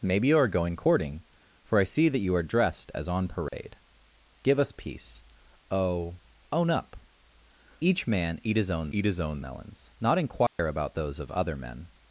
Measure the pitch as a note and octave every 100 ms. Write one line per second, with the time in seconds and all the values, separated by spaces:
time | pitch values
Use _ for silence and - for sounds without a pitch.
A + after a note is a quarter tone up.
0 | F#2+ G2 B2+ D#3 B2 F2+ E2+ E2+ D#3+ E3
1 | D2 D2+ - - _ - - G#2+ F#2+ -
2 | D#3+ C3 F#2+ F2+ E2 A#2 G2 - - -
3 | D2+ F2+ F#2 - D2+ - - - _ -
4 | - _ _ _ C3 C#3 C#3 - - -
5 | - - - - - - _ F#2+ F#2 F2
6 | E2+ F2 - - _ D#3 E3+ D#3 - -
7 | - _ - - - - - - F3+ F3+
8 | - G2 E2+ E2 A2 G#2+ F#2+ E2 D#2 G#2
9 | G2+ F2+ D#2 D2 C#2 B1+ - - - -
10 | A2+ E3+ D3 - A#2+ - E2 D2+ D2 -
11 | D2 D2 C#2 - E2+ C#2+ A#1+ A#1+ E2 -
12 | _